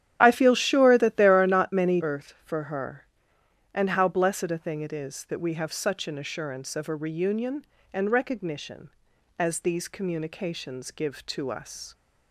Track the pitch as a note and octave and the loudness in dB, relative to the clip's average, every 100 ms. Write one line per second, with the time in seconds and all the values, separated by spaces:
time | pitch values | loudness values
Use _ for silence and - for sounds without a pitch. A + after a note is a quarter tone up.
0 | _ _ A#3+ A#3+ B3+ A#3+ - C#4+ C4 B3 | _ _ 6 8 4 4 2 6 6 6
1 | A3+ - G3+ F#3+ F#3 F#3+ F#3 F#3+ F3+ F3+ | 4 6 6 6 6 2 2 2 2 2
2 | D#3+ C#3+ - - - D#3 C#3+ C#3+ B2+ C#3 | 0 -6 -10 -20 -8 -8 -6 -6 -8 -10
3 | _ _ _ _ _ _ _ F#3+ G3 F3+ | _ _ _ _ _ _ _ -2 0 2
4 | F#3 F#3 F#3 G3+ F3 E3 F3 D3+ D3+ D3+ | 2 4 0 0 -4 -4 -4 -6 -6 -8
5 | C#3 - - E3 E3+ D#3+ D#3+ - G#3 F#3 | -8 -12 -8 -6 -4 -4 -6 -4 -4 -4
6 | - C#3+ C#3+ - D3+ C3 C3+ D#3 D3+ D#3 | -8 -8 -8 -8 -8 -8 -8 -8 -6 -6
7 | D#3 D#3+ F#3 G#3+ B3 C#4+ - _ _ F#3 | -6 -2 0 0 -4 -6 -10 _ _ -4
8 | G3+ A#3+ C4 A#3+ F3 D3 - - D3+ _ | 2 2 0 -6 -4 -6 -10 -14 -18 _
9 | _ _ _ - E3+ E3 F3+ F3 - - | _ _ _ -2 -2 0 -2 -2 -6 -6
10 | F#3 E3 D#3+ - F3+ E3 - C3 B2+ - | -4 -4 -6 -6 -8 -8 -10 -10 -12 -6
11 | D3+ B2 - - C3+ G#2+ - - - - | -6 -6 -10 -6 -6 -6 -10 -16 -16 -18
12 | _ _ _ | _ _ _